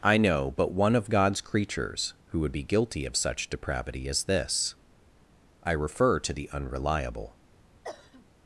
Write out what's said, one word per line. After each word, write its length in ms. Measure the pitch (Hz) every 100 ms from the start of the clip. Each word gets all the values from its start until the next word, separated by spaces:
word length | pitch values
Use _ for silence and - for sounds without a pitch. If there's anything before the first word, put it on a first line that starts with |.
I 140 | 101 110
know 340 | 104 76 67 65
but 140 | 87
one 240 | 92 104
of 160 | 120 110
God's 300 | 107 98 -
creatures 720 | - 107 101 - 55 - - - _
who 100 | 82
would 120 | 76
be 120 | 69
guilty 420 | 65 101 120 -
of 100 | 65
such 360 | - 69 65 -
depravity 560 | - - 65 60 65 65
as 160 | -
this: 500 | - 95 - - - - _ _ _ _ _ _ _ _
I 100 | 85
refer 460 | 80 76 - 127 80
to 120 | -
the 160 | 80 71
Unreliable. 880 | 71 65 65 71 78 62 57 52 - _ _ _ _ - - - 262 _ _